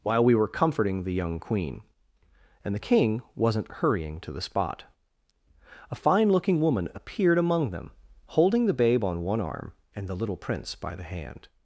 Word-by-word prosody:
While 115 +2 +3
we 120 0 +7
were 110 -1 +3
comforting 105 - 0
the 90 0 -4
young 85 -3 -3
queen, 85 - -4 0.8
and 100 - -2
the 105 - -3
king 115 - +3
wasn't 115 -2 0
hurrying 80 0 -1
to - - -10
the - - -9
spot, - - -3 1.0
a - - -7
fine 205 +2 +4
looking 185 -3 +3
woman 120 - +1
appeared 170 - +1
among 170 - +2
them 85 - -10 0.4
holding 195 +9 +4
the 200 - +3
babe 120 -2 +3
on 90 -3 -2
one 100 +6 -1
arm - - -8 0.2
and 100 -2 -8
the 95 - -6
little 100 -1 -4
prince - - -6
by - - -9
the 90 - -12
hand. 80 -5 -11
110 Hz, 180 wpm, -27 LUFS, -, 1.0 s, we